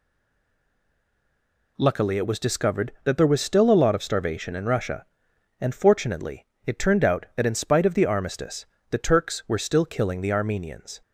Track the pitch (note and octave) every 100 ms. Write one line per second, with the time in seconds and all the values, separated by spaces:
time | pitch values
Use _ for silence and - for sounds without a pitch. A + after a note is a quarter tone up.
0 | _ _ _ _ _ _ _ _ _ _
1 | _ _ _ _ _ _ _ - C3+ -
2 | G#2 G2 G2 A2 A#2+ - A2+ G2+ G2+ -
3 | - C3+ D#3 C#3+ - F#3+ A#3 G3+ B2 G2+
4 | - G2+ F2 D#2+ - F2+ G#2 B2+ - -
5 | _ _ _ _ _ _ B2+ - G3 G#3
6 | B2 E2 F2+ C#2 _ _ - A#2 F#3+ G3+
7 | B2 F2 - - A#2+ A2 - D3+ F3+ F3
8 | D3+ G2+ F#2 - C#2 - - _ _ A#2
9 | - E3 - - - A2 - D3+ E3 -
10 | G2+ F2+ G2 G2+ G#2+ G#2 E2 A#1 - -
11 | _